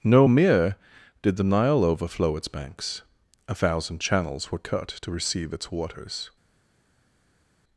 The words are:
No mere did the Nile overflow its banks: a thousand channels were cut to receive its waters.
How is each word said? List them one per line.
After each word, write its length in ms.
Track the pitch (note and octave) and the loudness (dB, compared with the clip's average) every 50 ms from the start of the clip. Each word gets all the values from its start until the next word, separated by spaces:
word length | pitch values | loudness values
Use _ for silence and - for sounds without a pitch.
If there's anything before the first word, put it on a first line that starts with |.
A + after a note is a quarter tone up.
| - | 4
No 240 | G#2+ A#2+ C3 C#3 | 6 8 8 8
mere 500 | C3 A#2+ C#3 F3+ G3 C3+ F#2 E2 F#2 F#2+ _ _ _ _ - - _ _ _ | 8 6 6 6 4 4 4 2 0 -2 _ _ _ _ -20 -20 _ _ _
did 140 | - G#2+ F#2 | 0 0 0
the 80 | F#2+ G2 | 2 0
Nile 400 | G2 G2 G#2 A#2 C3+ D3+ C3+ F2+ | 2 2 2 2 2 2 4 4
overflow 540 | E2+ E2 D#2+ F2 E2 - - F2+ D#2+ D2+ | 2 2 0 -4 -8 -2 -2 -2 0 0
its 100 | D#2 - | -4 -8
banks: 540 | - - D2 C#2 C2+ - - - - - - _ _ _ _ _ _ _ _ _ | -10 -10 -10 -12 -12 -12 -12 -10 -10 -10 -12 _ _ _ _ _ _ _ _ _
a 60 | - | -10
thousand 480 | F#2+ - - F2 E2 E2 - - E2+ D#2+ | -4 -2 0 0 0 -2 -4 -6 -8 -8
channels 520 | - - G#2 F#2+ F2 D2+ C#2 C#2 - - | -2 0 0 0 0 -2 -6 -8 -8 -8
were 60 | F2 E2+ | -8 -10
cut 280 | - - - F#2 - - - - | -6 -6 -6 -6 -6 -8 -14 -14
to 100 | - G#2+ | -10 -8
receive 440 | E2+ E2+ - - - F#2 E2 D2+ D#2 | -8 -6 -6 -4 -4 -4 -6 -6 -8
its 180 | - - - | -10 -10 -8
waters. 580 | F2+ E2+ E2 D#2+ - - - - - - - - _ _ _ _ _ _ _ _ _ _ _ _ _ _ _ _ _ _ _ _ _ _ _ _ _ _ _ _ _ | -6 -6 -6 -8 -10 -14 -14 -14 -12 -12 -12 -14 _ _ _ _ _ _ _ _ _ _ _ _ _ _ _ _ _ _ _ _ _ _ _ _ _ _ _ _ _